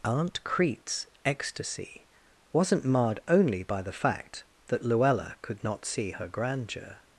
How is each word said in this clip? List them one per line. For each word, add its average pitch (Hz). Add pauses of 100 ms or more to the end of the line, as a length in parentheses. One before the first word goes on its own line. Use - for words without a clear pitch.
Aunt 143
Crete's - (200)
ecstasy - (440)
wasn't 180
marred 123
only 165
by 95
the 95
fact - (220)
that -
Luella 117
could -
not 104
see 101
her 90
grandeur. 117 (180)